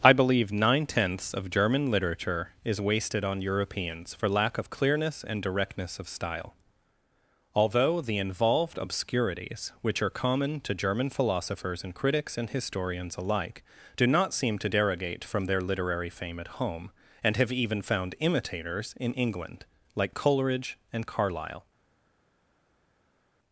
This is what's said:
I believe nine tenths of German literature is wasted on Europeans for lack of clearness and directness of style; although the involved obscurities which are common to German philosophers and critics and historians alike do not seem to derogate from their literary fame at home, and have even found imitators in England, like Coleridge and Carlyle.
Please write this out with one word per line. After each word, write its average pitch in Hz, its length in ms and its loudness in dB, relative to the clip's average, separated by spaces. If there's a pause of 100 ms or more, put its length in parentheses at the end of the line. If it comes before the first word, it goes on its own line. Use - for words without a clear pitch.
I 135 100 12
believe 127 380 4
nine 117 360 4
tenths 95 440 0
of 95 200 -6
German 123 400 4
literature 87 600 0 (120)
is 104 160 0
wasted 107 420 0
on 98 200 -2
Europeans 95 720 -4
for - 120 -2
lack 104 300 2
of - 140 -6
clearness 151 520 0
and 107 200 -4
directness 95 560 -2
of - 100 -10
style; - 460 -6 (1000)
although 120 480 4
the 113 160 -2
involved 113 640 0
obscurities - 1000 -4
which 110 200 0
are 98 160 0
common 139 440 0
to - 120 -4
German 104 360 0
philosophers 95 760 -2
and 92 100 -8
critics 147 440 -2
and 117 120 -4
historians 92 680 -4
alike 92 440 -2 (360)
do 123 100 4
not 170 280 2
seem 110 240 0
to 107 100 -2
derogate 92 560 0
from 98 220 -2
their 95 160 2
literary 90 500 -2
fame 87 300 -10
at - 180 -12
home, 90 320 -6 (320)
and 110 140 2
have 120 160 2
even 110 280 0
found 92 380 -2
imitators 101 800 -2
in 123 180 -4
England, 110 500 -4 (300)
like 101 180 0
Coleridge 131 640 0 (160)
and 113 140 -4
Carlyle. 82 580 -2 (1900)